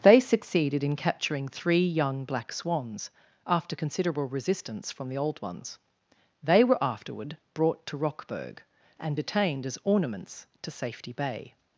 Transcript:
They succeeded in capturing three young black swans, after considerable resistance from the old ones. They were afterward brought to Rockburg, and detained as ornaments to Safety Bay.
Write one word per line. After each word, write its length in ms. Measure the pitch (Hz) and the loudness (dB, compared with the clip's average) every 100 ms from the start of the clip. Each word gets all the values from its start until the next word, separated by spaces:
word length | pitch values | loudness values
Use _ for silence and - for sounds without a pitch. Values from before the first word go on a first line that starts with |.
They 180 | 196 247 | 12 10
succeeded 640 | 254 220 - 175 147 143 | 8 0 2 0 2 0
in 120 | 143 | 0
capturing 520 | 143 170 - - 147 135 | 0 -2 -2 -4 -4 -6
three 380 | - 170 170 | -4 2 2
young 400 | 180 160 139 135 | 2 2 0 -2
black 260 | 131 131 - | -4 -6 -6
swans, 600 | - 170 165 120 104 - _ _ _ | -8 -4 -4 -4 -10 -12 _ _ _
after 300 | - 170 - | -2 -2 0
considerable 500 | 151 151 - 175 147 | -6 -4 -2 -2 -2
resistance 680 | 135 135 123 190 - 107 - | -4 -2 -2 -2 -4 -10 -10
from 180 | - 131 | -10 -8
the 80 | 135 | -4
old 220 | 151 151 | -4 -4
ones. 340 | 98 90 - - _ _ _ _ _ _ | -8 -8 -12 -16 _ _ _ _ _ _
They 220 | 139 185 | 4 6
were 200 | 247 247 | 6 4
afterward 540 | 135 107 - 107 139 156 _ | 0 -2 -8 -8 -10 -12 _
brought 320 | - 160 - | 0 0 0
to 120 | - 143 | -8 -4
Rockburg, 680 | 151 - - 95 64 - _ _ _ _ | -4 -4 -10 -8 -8 -14 _ _ _ _
and 160 | 156 | -4
detained 540 | 147 147 208 196 135 131 | -4 -2 0 0 -2 -6
as 100 | - | -4
ornaments 600 | 202 202 143 101 87 - - _ | 2 2 2 -4 -10 -18 -20 _
to 80 | - | -12
Safety 400 | - 123 - - | -8 -8 -8 -12
Bay. 440 | 123 143 110 - _ _ | -6 -4 -4 -12 _ _